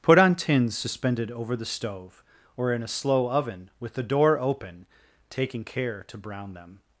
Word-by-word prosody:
Put 165 +1 +9
on 185 -1 +9
tins 130 - +2
suspended 120 -3 -2
over 120 +1 -5
the 115 -2 -8
stove, 95 -4 -7 0.3
or 125 0 0
in 120 -1 -3
a - - -9
slow 130 -1 +1
oven, 115 -10 -3
with 120 -2 -10
the 130 - -4
door 150 +5 +4
open, 95 -10 -5 0.4
taking 130 -3 -4
care 115 -4 -5
to 120 - -14
brown 100 -1 -12
them. 90 +2 -20
120 Hz, 180 wpm, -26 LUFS, 100-130 Hz, 0.4 s, Put